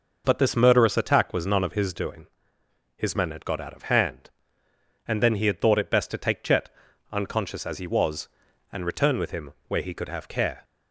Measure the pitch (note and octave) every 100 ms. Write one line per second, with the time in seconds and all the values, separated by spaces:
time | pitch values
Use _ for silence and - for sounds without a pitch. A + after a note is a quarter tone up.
0 | _ _ - C3 C3+ B2 B2 B2 A2+ -
1 | - C3+ - F2+ E2+ G2+ F#2 G#2 G2 E2+
2 | E2 - E2 _ _ _ _ _ _ _
3 | G#2 G#2 F2 D#2 - D2+ C#2+ - - A#2+
4 | F2 B1+ - _ _ _ _ _ _ _
5 | - A2 A#2 G#2 G#2+ G2 A#2 G#2 G2+ G#2+
6 | - - - A2 - C#3 - _ _ _
7 | _ G#2 G2 A#2 G2+ F2+ F2 E2+ F2 A2
8 | E2 D#2 - _ _ _ _ G2 F2 -
9 | D3 A#2+ E2+ E2+ D2 - _ F#2+ F2 F2
10 | F2 E2 - B2 G2 C2 _ _ _